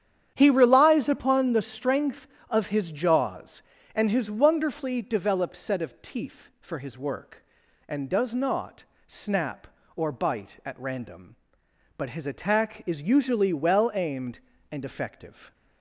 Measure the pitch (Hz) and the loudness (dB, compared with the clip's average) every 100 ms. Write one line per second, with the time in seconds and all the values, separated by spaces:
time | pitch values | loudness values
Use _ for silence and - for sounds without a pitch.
0 | _ _ _ - 285 254 240 254 311 311 | _ _ _ 4 6 8 8 8 8 6
1 | 254 285 254 269 262 226 208 - 247 269 | 2 -2 2 2 2 0 -2 -4 -2 0
2 | 294 - - _ - 220 - 214 170 147 | -2 -6 -18 _ -2 -2 0 -2 -2 -2
3 | 170 156 113 90 - - _ _ _ - | 2 4 2 -6 -16 -20 _ _ _ -2
4 | 220 233 208 214 294 320 311 - 262 254 | 0 0 -2 2 4 4 -4 -4 -6 -6
5 | 208 214 185 190 180 - - 185 156 _ | -2 -2 0 -2 -2 -6 -6 -4 -4 _
6 | - 247 147 - - _ - 147 135 120 | -12 -8 -10 -12 -20 _ -10 -10 -10 -8
7 | 139 104 - - _ _ _ _ - 143 | -6 -6 -10 -20 _ _ _ _ -10 -8
8 | 135 185 240 240 269 156 92 - - _ | -2 -2 -2 -2 -2 -4 -6 -16 -20 _
9 | _ - - 196 143 - - _ _ - | _ -10 -4 -2 -2 -8 -18 _ _ -4
10 | 156 127 175 120 95 - 139 - 131 131 | -4 -2 -2 -2 -8 -14 -14 -10 -8 -8
11 | 104 90 92 - _ _ _ _ _ - | -10 -16 -20 -20 _ _ _ _ _ -8
12 | 135 143 139 131 190 214 220 - - 156 | -8 -6 -8 -6 0 0 0 -6 -6 -4
13 | 151 277 262 233 196 156 160 196 233 214 | 2 2 2 0 2 2 2 4 2 -2
14 | 165 135 123 117 _ _ _ 147 127 - | -4 -4 -6 -10 _ _ _ -10 -10 -8
15 | 120 - - - - _ _ _ | -8 -8 -20 -20 -20 _ _ _